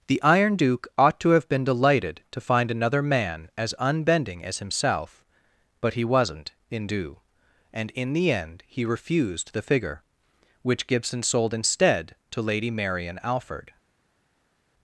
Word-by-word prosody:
The 135 Hz, -, +1 dB
Iron 195 Hz, +8 st, +6 dB
Duke 130 Hz, -9 st, +1 dB
ought 145 Hz, +4 st, +6 dB
to 170 Hz, -, +3 dB
have 165 Hz, -1 st, +5 dB
been 135 Hz, -2 st, 0 dB
delighted 135 Hz, 0 st, +2 dB
to -, -, -9 dB
find 120 Hz, -1 st, +2 dB
another 115 Hz, +4 st, +1 dB
man 105 Hz, -, -1 dB
as 110 Hz, -1 st, -2 dB
unbending 140 Hz, -, +1 dB
as 90 Hz, +1 st, -5 dB
himself, 100 Hz, -4 st, -2 dB, 0.6 s
but 115 Hz, -2 st, -1 dB
he 120 Hz, 0 st, -2 dB
wasn't; 115 Hz, -, 0 dB, 0.2 s
in 110 Hz, -3 st, -6 dB
due 95 Hz, -9 st, -5 dB, 0.6 s
and 110 Hz, -1 st, -6 dB
in 130 Hz, +1 st, -4 dB
the 170 Hz, +1 st, +3 dB
end 90 Hz, -, -5 dB
he 125 Hz, -3 st, -5 dB
refused 115 Hz, -, -2 dB
the -, -, -4 dB
figure, -, -, -1 dB, 0.6 s
which 125 Hz, -1 st, -1 dB
Gibson 120 Hz, -1 st, -2 dB
sold 115 Hz, -1 st, +1 dB
instead 110 Hz, -1 st, +2 dB, 0.2 s
to -, -, -4 dB
Lady 110 Hz, +2 st, -1 dB
Marian 95 Hz, -5 st, -4 dB
Alford. 125 Hz, +1 st, -5 dB
120 Hz, 150 wpm, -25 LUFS, 105-135 Hz, 0.6 s, Iron